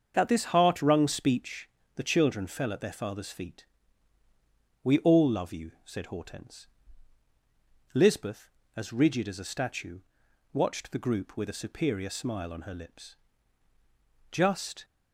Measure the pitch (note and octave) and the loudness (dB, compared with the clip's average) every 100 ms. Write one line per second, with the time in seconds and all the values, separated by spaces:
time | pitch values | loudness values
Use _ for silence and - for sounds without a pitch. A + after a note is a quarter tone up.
0 | _ - F3+ A#3 - F3 F3 F3 C#3+ D3+ | _ 0 2 2 4 4 4 4 4 6
1 | D3 - C#3+ B2 - - - _ _ - | 4 2 0 0 -2 -16 -18 _ _ -8
2 | - F3+ C#3+ A2 F#2+ - B2+ G2 G#2+ - | 0 4 4 2 -8 -6 -6 -4 -8 -6
3 | G#2 G2 F#2+ - E2+ - _ _ _ _ | -8 -6 -10 -10 -12 -12 _ _ _ _
4 | _ _ _ _ _ _ _ _ B2+ C#3+ | _ _ _ _ _ _ _ _ 2 4
5 | E3 E3 D3 G#2 F2 F2 D#2+ _ - - | 6 6 6 0 -4 -8 -12 _ -12 -10
6 | E2+ F#2 D#2 - - - - _ - - | -8 -10 -10 -16 -18 -20 -20 _ -20 -20
7 | - _ _ _ _ _ _ _ _ C3 | -20 _ _ _ _ _ _ _ _ 4
8 | G3+ - G2+ A2 _ _ _ - G#2 A2+ | 4 4 -8 -12 _ _ _ -12 -8 2
9 | D#3 B2 G2+ F#2+ F#2 - B2 - - F2+ | 2 2 -6 -8 -8 -6 -6 -6 -12 -14
10 | _ _ _ _ _ C3+ E3+ - - B2 | _ _ _ _ _ -2 -2 -4 -10 -6
11 | - G#2+ F2+ - G2+ - A2 - D#3+ G2+ | -2 -2 -2 -8 -8 -8 -12 -4 -2 -2
12 | F#2+ - B2+ G#2+ E2+ E2+ - F2+ E2+ - | -6 -6 -6 -6 -6 -8 -10 -12 -14 -18
13 | - _ _ _ _ _ _ _ _ _ | -20 _ _ _ _ _ _ _ _ _
14 | _ _ _ - F#3 F#3+ - - - _ | _ _ _ 0 0 0 -8 -14 -20 _
15 | _ | _